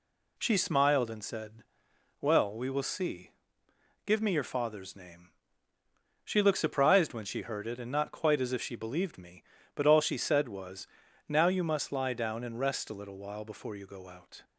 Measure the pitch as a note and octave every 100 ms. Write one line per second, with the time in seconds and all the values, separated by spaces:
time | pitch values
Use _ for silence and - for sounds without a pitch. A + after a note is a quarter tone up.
0 | _ _ _ _ - G3+ - D3 C#3+ D3
1 | A#2+ A2 - A2+ A2 A2 _ _ _ _
2 | _ _ C#3 D#3 G#2 A2 C3 C3+ C3+ -
3 | F3 F2+ F2+ _ _ _ _ _ _ _
4 | - G#3+ G#3+ E3 B2+ B2+ A#2 G#2 F#2+ G2+
5 | F2+ E2+ F2 _ _ _ _ _ _ _
6 | _ _ - G#3+ G3+ - - - C#3 F#3+
7 | D3+ A#2 G#2 A#2 F#2+ G#2+ G#2+ A#2+ A#2+ C#3+
8 | D3 - D#3 D3 B2+ B2 - A#2 A2+ C#3+
9 | F#3+ - F2 F2+ _ - _ - D3 D#3
10 | - C3 - D3 C#3 F#2+ F#2 F#2+ - _
11 | _ _ - D3+ F3 F#3 E3+ D3+ - C3+
12 | C3 A#2+ A2+ A2+ A#2+ A#2 C3+ C3+ - G2+
13 | G2+ G2 G2+ G#2 G#2+ G#2 A#2+ G2+ G2 G2
14 | F#2 F2+ - - _